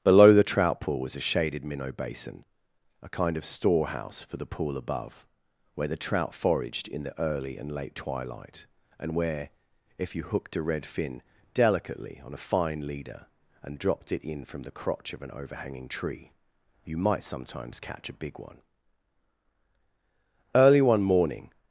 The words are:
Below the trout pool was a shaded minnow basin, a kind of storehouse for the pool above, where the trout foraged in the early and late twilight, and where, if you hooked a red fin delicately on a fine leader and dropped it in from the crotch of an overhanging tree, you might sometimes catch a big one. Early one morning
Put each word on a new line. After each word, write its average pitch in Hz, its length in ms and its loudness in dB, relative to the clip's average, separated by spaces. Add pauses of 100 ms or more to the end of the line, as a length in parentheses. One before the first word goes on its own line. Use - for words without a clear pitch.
Below 104 300 12
the 104 100 8
trout 87 360 2
pool 71 200 -2
was 65 160 -6
a 71 40 -8
shaded 73 440 -2
minnow 69 280 -6
basin, 60 520 -8 (600)
a - 60 -14
kind 85 280 0
of 78 80 -6
storehouse 73 800 0
for - 140 -10
the 69 100 -8
pool 73 280 -4
above, 62 520 -8 (480)
where 76 120 -2
the 78 100 -4
trout - 360 -2
foraged 67 540 0
in 73 160 -6
the 69 160 -8
early 71 360 -2
and 71 160 -10
late 71 220 -8
twilight, 64 720 -8 (320)
and 80 180 -6
where, 80 360 -2 (480)
if 90 160 -4
you 80 80 -4
hooked - 320 -4
a 82 80 -2
red 78 240 -2
fin 67 340 -6 (320)
delicately 98 720 0
on 67 80 -12
a - 140 -14
fine 78 400 0
leader 71 400 -10 (340)
and 71 160 -10
dropped - 340 -2
it 85 120 -4
in 76 200 -6
from 69 200 -10
the 67 100 -12
crotch - 400 -4
of - 80 -12
an 67 80 -10
overhanging 65 580 -10
tree, 73 440 -8 (520)
you 80 140 -6
might 98 260 2
sometimes 62 560 -10
catch - 300 -12
a 69 40 -12
big 71 260 -10
one. 50 180 -16 (2000)
Early 139 260 8
one 113 220 6
morning 90 480 2 (180)